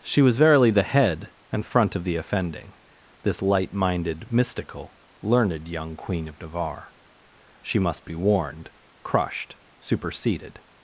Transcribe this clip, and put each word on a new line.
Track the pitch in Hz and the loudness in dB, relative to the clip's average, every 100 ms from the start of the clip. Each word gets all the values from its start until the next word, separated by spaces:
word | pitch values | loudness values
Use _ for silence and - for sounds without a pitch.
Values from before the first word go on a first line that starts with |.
She | - - | 0 4
was | 131 117 | 4 6
verily | 156 143 120 | 6 8 6
the | 101 | 4
head | 92 143 110 80 98 _ _ | 2 2 2 0 -10 _ _
and | 110 | -8
front | - 127 104 | 0 2 2
of | 92 | 0
the | 87 | -2
offending, | 82 - 101 87 73 53 - _ _ _ _ | -4 -2 -2 -2 -6 -14 -20 _ _ _ _
this | 104 92 | -4 0
light | 98 98 95 | 2 2 0
minded, | 98 92 90 82 80 92 | 0 0 0 -2 -6 -2
mystical, | 117 123 - 78 73 78 _ _ _ | 0 0 -4 -10 -12 -14 _ _ _
learned | 101 123 104 80 80 | 0 2 2 -2 -6
young | 82 80 | -6 -6
Queen | 78 - 87 80 | -8 -4 -4 -6
of | 76 | -12
Navarre. | 82 85 80 71 - _ _ _ _ _ _ _ | -8 -6 -4 -6 -16 _ _ _ _ _ _ _
She | - 107 | -4 0
must | 92 80 | 0 -2
be | - 82 | -8 -2
warned, | 98 98 73 78 - _ _ _ | 2 2 0 -10 -16 _ _ _
crushed, | - 104 71 - - - _ _ | -2 0 0 -6 -14 -18 _ _
superseded. | - 117 87 - 117 82 - - _ _ | -4 -2 -2 -4 -2 -2 -6 -18 _ _